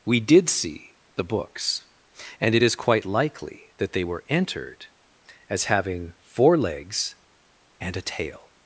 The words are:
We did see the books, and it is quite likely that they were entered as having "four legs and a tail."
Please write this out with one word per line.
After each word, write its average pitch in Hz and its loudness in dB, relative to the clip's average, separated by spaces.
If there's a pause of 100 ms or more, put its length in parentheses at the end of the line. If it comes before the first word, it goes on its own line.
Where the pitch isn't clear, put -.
We 120 4
did 151 6
see - -6 (180)
the - -4
books, - -6 (540)
and 110 2
it 113 6
is 120 4
quite 113 0
likely 110 -4 (100)
that - -4
they 92 -2
were 85 -8
entered 131 -4 (640)
as 101 -4
having 92 -2
"four 156 4
legs 87 -4 (680)
and 87 -6
a 92 -4
tail." - -8 (160)